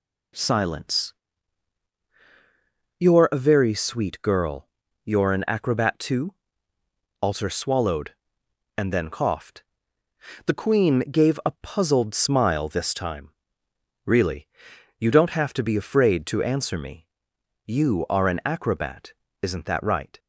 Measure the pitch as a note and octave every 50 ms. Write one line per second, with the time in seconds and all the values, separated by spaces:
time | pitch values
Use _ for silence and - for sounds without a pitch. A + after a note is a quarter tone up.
0 | _ _ _ _ _ _ _ - - - B2+ G#2+ G2 F2 D#2+ D2+ - - - -
1 | - - _ _ _ _ _ _ _ _ _ _ _ _ _ _ _ _ _ _
2 | _ _ _ _ _ _ _ _ _ _ _ _ _ _ _ _ _ _ _ _
3 | F3 F3 E3+ E3+ E3 - - C#3 B2+ D3 D3+ C#3+ C3 A2+ G#2 - - - - A#2+
4 | G#2+ F2+ - - - G#2+ G2 F#2 E2+ D#2 C#2+ C2+ _ _ _ _ _ _ _ _
5 | _ G#2+ G#2 G2+ G2 G2 F#2+ F#2+ - - A2 A2+ - C3 A#2 A2 A2+ G#2+ - _
6 | - - C3+ B2 D3 G3 _ _ _ _ _ _ _ _ _ _ _ _ _ _
7 | _ _ _ _ - G2+ G2+ - A2 F#2+ - - - C#3 C3 C3 A#2 G2+ E2+ D2+
8 | C#2+ - _ _ _ _ _ _ _ _ _ _ _ _ _ - G2+ F#2+ F2+ F2+
9 | E2 D#2 - - C#3+ A2 D#2+ - - - _ - _ _ _ _ _ _ _ _
10 | _ _ _ _ - - - - _ - - - - A3 A3 G#3 F#3+ E3 C3+ B2+
11 | C3 C#3+ C3 D#3+ D#3 D#3 D#3 - - - - _ - - - G#3 F#3+ D3 D3 B2+
12 | A#2 G#2+ - - - - C#3+ C3 A#2 F#2+ D#2+ D2+ D#2 D#2 - F2 - - - -
13 | F#2 E2+ D#2 D2 C#2+ D2+ _ _ _ _ _ _ _ _ _ _ _ _ _ _
14 | _ G#2 A2 A#2+ G2+ E2 C#2 C#2+ - _ _ _ - - - - _ _ _ _
15 | A2+ A2+ A2+ D3+ E3+ E3 - E3 D3+ C3+ - - A2+ A2 G#2+ G#2 - - - C#3
16 | C3 A2+ F#2 E2 D#2 - - G#2 - A#2+ C3 C#3 C3 - - E2 C#2 C2+ C#2+ D#2
17 | _ _ _ _ _ _ _ _ _ _ _ _ _ - A2 C#3 D#3 C#3+ G#2 E2
18 | - - F#2+ G2 F#2+ F#2+ F2+ D#2+ _ C#3 E3 - - A#2 F#2+ - E2 C2+ C2+ -
19 | - - - _ _ _ _ _ - F2+ F2+ F2 D#2 - F2 - - G#2 G2 D#2
20 | C2+ _ - _ _